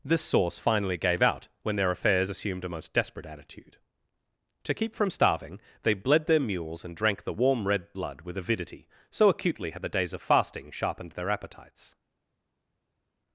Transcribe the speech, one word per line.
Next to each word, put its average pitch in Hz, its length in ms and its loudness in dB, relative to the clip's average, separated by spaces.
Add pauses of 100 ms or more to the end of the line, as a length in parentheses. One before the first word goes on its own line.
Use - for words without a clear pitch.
This 156 200 2
source 92 340 2
finally 101 400 2
gave 87 240 2
out, - 260 2 (140)
when 107 140 -2
their 95 160 2
affairs 92 400 2
assumed 92 360 -4
a 90 40 -6
most 82 240 -8
desperate - 340 -2
attitude. - 520 -16 (880)
To 147 100 -2
keep 220 200 -4
from 202 160 0
starving, 82 520 0 (220)
they 110 100 4
bled 135 320 2
their 160 140 4
mules 85 440 -4
and 87 140 -10
drank 107 260 0
the 90 100 -4
warm 120 320 2
red 98 280 -2
blood 78 280 -6
with 87 140 -8
avidity, 95 540 -6 (200)
so 208 200 4
acutely 101 420 -2
had 85 120 -10
the 90 60 -4
days 92 220 0
of 90 100 -8
fasting 113 500 0
sharpened 87 420 -6
their 90 160 -4
appetites. - 680 -8 (1400)